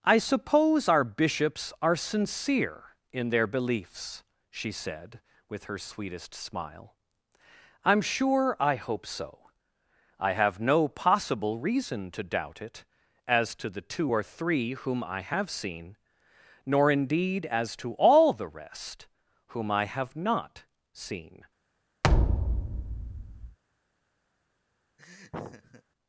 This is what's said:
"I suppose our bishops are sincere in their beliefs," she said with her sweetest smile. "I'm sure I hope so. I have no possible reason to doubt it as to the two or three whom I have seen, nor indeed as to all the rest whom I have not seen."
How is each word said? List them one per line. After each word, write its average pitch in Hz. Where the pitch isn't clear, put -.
"I -
suppose 311
our 156
bishops 147
are 165
sincere 196
in 120
their 113
beliefs," 123
she -
said 85
with 104
her 104
sweetest 90
smile. 85
"I'm 202
sure 262
I 139
hope -
so. -
I 95
have 98
no 143
possible 117
reason 135
to 107
doubt 87
it -
as 117
to -
the 95
two 147
or 110
three 131
whom 127
I 92
have 175
seen, 87
nor 143
indeed 160
as 117
to 120
all 285
the 104
rest -
whom 110
I 104
have 123
not 165
seen." -